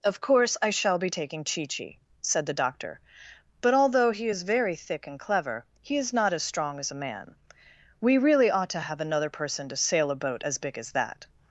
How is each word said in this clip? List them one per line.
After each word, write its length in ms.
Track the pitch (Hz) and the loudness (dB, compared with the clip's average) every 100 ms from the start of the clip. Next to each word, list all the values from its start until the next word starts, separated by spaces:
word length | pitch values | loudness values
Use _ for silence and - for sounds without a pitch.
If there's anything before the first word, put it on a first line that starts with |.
"Of 160 | 202 190 | 0 -2
course 380 | - 262 240 - | 4 6 6 2
I 80 | 214 | 0
shall 260 | 196 202 180 | 2 2 2
be 140 | 180 | 0
taking 340 | 175 147 156 | -2 -6 -6
Chee 220 | 147 - 147 | -4 -4 -6
Chee," 320 | - 80 - _ _ | -8 -10 -14 _ _
said 240 | - 165 151 | -2 -2 -2
the 80 | |
Doctor. 480 | 143 127 139 - - _ - - - _ _ | -2 -2 -4 -12 -14 _ -20 -20 -20 _ _
"But 140 | 247 | 4
although 380 | 262 277 254 240 | 6 6 6 4
he 180 | 208 226 | 2 -2
is 140 | 190 | -4
very 340 | 175 233 214 160 | 0 0 0 -2
thick 320 | - 160 - | -6 -8 -8
and 100 | 185 | -12
clever, 460 | - 202 139 113 - _ | -2 0 0 -8 -10 _
he 140 | - 285 | -4 -2
is 160 | 247 | 0
not 200 | 240 208 | 0 0
as 120 | 165 | 0
strong 340 | - - 147 143 | -4 -4 -4 -6
as 140 | 139 | -8
a 20 | |
man. 400 | 139 139 101 - _ _ - - _ _ _ | -6 -8 -8 -12 _ _ -20 -20 _ _ _
We 180 | 233 262 | 2 4
really 320 | 285 285 226 | 6 6 4
ought 200 | 190 185 | 2 -2
to 100 | 170 | -6
have 220 | 151 151 | -6 -4
another 280 | 156 151 151 | -2 0 -2
person 400 | - 147 - 139 | -4 -6 -6 -8
to 40 | |
sail 380 | 131 - 170 143 | -4 0 2 2
a 20 | |
boat 280 | 139 139 120 | 0 -4 -4
as 160 | 147 139 | -6 -6
big 180 | 139 117 | -6 -8
as 160 | 113 | -4
that." 320 | 131 113 - - _ _ | -4 -4 -8 -20 _ _